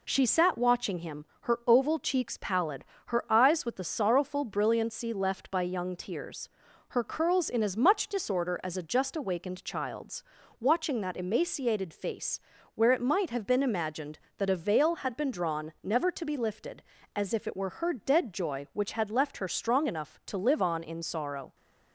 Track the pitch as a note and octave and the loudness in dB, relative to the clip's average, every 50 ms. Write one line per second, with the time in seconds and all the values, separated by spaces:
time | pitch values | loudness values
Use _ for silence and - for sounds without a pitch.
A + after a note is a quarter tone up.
0 | _ - - - C4+ A3+ - - E4 F#4 - A#3 A#3+ A#3+ B3 A#3+ - - F#3 E3+ | _ -2 0 2 2 4 4 4 4 4 2 2 2 4 4 2 0 -4 -4 -4
1 | E3+ E3 D3 D3+ D3+ _ _ _ - - A#3 - _ - A#3 C4 B3+ C#4+ D#4+ D4+ | -4 -6 -8 -8 -10 _ _ _ 0 0 0 0 _ 6 6 6 6 4 0 0
2 | - - - B3+ A#3+ - - - - - G3 F#3 E3+ D#3 C#3 C#3 - _ - - | -2 0 0 0 0 0 -8 -10 -4 -2 0 0 0 -2 -4 -8 -10 _ -20 -20
3 | _ - A#3+ A#3 - - A3 A3+ B3 C#4 E4 D#4 - B3 - - F3 - - - | _ -2 -2 -2 2 4 6 6 6 6 4 2 -2 -6 -6 -6 -8 -8 -2 0
4 | G#3+ G#3 A#3+ C4+ C#4+ - - C#4+ C#4+ A3 - G3+ G#3 A3 A#3 A3+ A3 A3+ - - | 2 4 4 4 4 2 -2 -4 -4 -2 0 2 2 4 2 2 0 -2 -4 -6
5 | A#3 A#3 A3+ G3 F#3+ F#3+ F#3+ - - - - F#3 F3+ F3+ F3+ F3+ F3+ F3+ F3+ - | -6 -4 -2 0 0 0 -2 -4 -8 -4 -2 -2 0 0 -2 -2 -2 -4 -6 -6
6 | - - F3 D3 B2+ - - - - - _ _ _ - - - _ _ - B3 | -8 -8 -6 -6 -8 -8 -12 -14 -14 -16 _ _ _ -20 -20 -20 _ _ -2 -2
7 | A3+ - - - D#4+ E4+ F4+ F#4 - - - A#3 G#3+ G3+ F#3 G#3 B3 F4 A4 - | -2 -2 -2 0 2 2 4 2 2 0 0 0 0 0 0 4 4 4 4 4
8 | - - - F#4+ - - G3 F3+ F3 F3 F3+ - - F#3 E3+ F#3 E3+ - A#3+ B3 | 0 -4 -4 -4 -2 -2 -2 -2 0 -2 -4 -4 -4 -6 -6 -6 -6 0 0 0
9 | C4+ - - D#4+ A#3+ G3 F3+ E3+ - F#3 F3+ F3+ _ - - D#3+ D3 C3 A#2+ G#2 | 0 0 -4 -6 -2 -2 -4 -2 -4 -6 -8 -6 _ -6 -6 -4 -4 -4 -6 -8
10 | - - - - _ _ - - - - - _ A3 C4 D#4+ F4 - - C4 A3+ | -10 -12 -14 -14 _ _ -20 -20 -20 -20 -16 _ 2 2 2 2 0 -2 -2 -2
11 | G3+ F#3 - - F3+ F3+ G3+ C#4 E4+ - - - C4 A#3+ A3 G3 F#3+ E3 - _ | -2 -4 -4 -4 -2 0 2 2 0 0 -2 -2 0 0 0 0 -2 -6 -8 _
12 | - F3 C3 C#3+ - - - - _ _ _ - - _ _ - A3+ A#3 B3+ - | -6 -6 -4 -4 -6 -6 -6 -8 _ _ _ -20 -20 _ _ 2 4 4 4 4
13 | A#3+ B3+ D4+ G4 G4 - A#3 A#3+ G3+ - B3 C4+ C#4 C4 G#3 F3 D#3+ D#3 D#3 - | 2 2 2 2 2 0 -2 -6 0 2 2 2 2 2 0 0 -2 -2 -4 -6
14 | D3 D3 D3+ - _ _ _ _ G3 F#3+ F#3+ F3 D#3+ G3+ G#3 B3+ D4 E4 E4+ - | -8 -8 -10 -12 _ _ _ _ 0 0 0 0 2 2 4 4 4 4 2 0
15 | - C4 A#3 - D4+ C#4 G#3 F3+ F3 E3 D3+ D3+ D3+ D#3+ - _ - F#3 G#3 B3 | -4 -6 -2 -2 -2 -2 0 0 0 0 0 -2 -4 -6 -10 _ -4 0 0 2
16 | D4 F4+ F4+ - E4 C4 D4+ C4+ A#3 A3 G3+ - - D3 - - _ _ - - | 2 0 -2 -2 -4 -4 -2 -2 -2 -2 -4 -6 -10 -10 -10 -12 _ _ -20 -20
17 | - _ _ G3+ G3+ F3+ A3+ G#3+ - G#3+ - F#3+ G3 F#3 - - E4 F4 D#4+ A3+ | -20 _ _ -4 -2 0 -2 -2 -2 -4 -4 -4 -4 -4 -4 -2 -2 -2 -2 -2
18 | _ - C#4 E4+ D#4+ G#3+ - - F3+ D3+ C#3 C3+ C#3+ - _ - G#3 - - A3+ | _ 2 2 2 2 0 -4 -4 -2 -2 -2 -4 -8 -6 _ -4 -4 -2 -2 -4
19 | A3 G3 G#3+ A#3+ C#4+ C#4 - - G3 F3 - - - A3+ A#3+ C#4 D#4+ B3+ F3 D#3 | -2 0 0 0 0 -2 -2 -6 -6 -4 -4 -4 0 0 0 2 2 0 -2 -4
20 | D#3 - - _ _ - - F#3 F#3 A#3+ D#4 A#3+ G3 F3 E3 E3 E3 - E3 E3 | -6 -8 -12 _ _ -6 -6 0 2 2 2 2 2 0 0 -2 -4 -6 -8 -8
21 | E3 - - E3 D3 C#3+ C#3+ C#3 C3 - _ _ _ _ _ _ _ _ | -6 -6 -6 -6 -4 -4 -6 -8 -10 -12 _ _ _ _ _ _ _ _